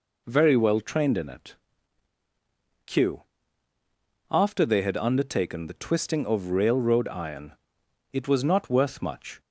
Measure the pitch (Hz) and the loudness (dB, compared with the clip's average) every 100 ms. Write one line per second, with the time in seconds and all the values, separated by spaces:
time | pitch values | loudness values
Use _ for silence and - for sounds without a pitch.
0 | _ _ - 131 160 127 110 107 - 156 | _ _ -2 4 6 6 4 2 0 -2
1 | 147 98 73 64 - - _ _ _ _ | 0 0 -4 -12 -20 -20 _ _ _ _
2 | _ _ _ _ _ _ _ _ - 156 | _ _ _ _ _ _ _ _ -2 0
3 | 107 69 _ _ _ _ _ _ _ _ | 0 -2 _ _ _ _ _ _ _ _
4 | _ _ _ 160 202 - 139 104 95 90 | _ _ _ 0 2 2 2 2 0 -2
5 | 113 127 139 - 90 85 82 - - 165 | -2 -2 -2 -2 -2 -4 -8 -10 -4 -4
6 | - 156 104 110 90 92 107 131 117 117 | -2 -4 -2 -2 0 0 2 0 2 0
7 | 117 92 80 71 76 _ _ _ _ _ | 0 -8 -10 -10 -16 _ _ _ _ _
8 | _ 135 127 135 139 190 - 123 139 - | _ -8 0 0 2 -2 2 0 0 -4
9 | 85 65 - - _ | -8 -8 -16 -20 _